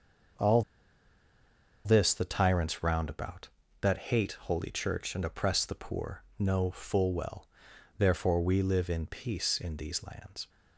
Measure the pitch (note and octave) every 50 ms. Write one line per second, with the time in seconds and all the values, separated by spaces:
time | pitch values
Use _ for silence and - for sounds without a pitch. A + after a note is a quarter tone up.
0 | _ _ _ _ _ _ _ - - G#2 A2 A#2+ A2+ _ _ _ _ _ _ _
1 | _ _ _ _ _ _ _ _ _ _ _ _ _ _ _ _ _ - A2+ G#2+
2 | F#2 - - - F2+ - - - G2 F#2 F#2 F2 E2 D#2 - - - E2 E2 D#2+
3 | D#2+ D2+ D2+ - - - - - - - _ _ _ _ _ _ - G2 F#2 -
4 | - - B2+ A#2 G2+ F2+ - - - - F2 E2 - - - - - G2 F2 F2
5 | - - - F#2+ F2 E2 - - - G2 F2 - - - - - - - - F2
6 | D#2+ - - - - - _ - G2+ F#2+ F#2+ F#2 F#2 F#2 F#2 - - - - G2
7 | F#2+ F#2 F2+ E2+ D2 - - - - _ _ - - - - - - _ _ -
8 | G2+ F#2+ F2 - - F#2 E2+ F2 E2+ F2+ F#2 G2 F#2+ F#2+ F#2+ F#2 F2 F2+ E2+ E2
9 | D#2+ - - - - B2+ G#2 E2+ - - - - - E2+ D#2 D2+ D2+ D#2 D#2 -
10 | - - - - - F2 - - - _ _ _ _ _ _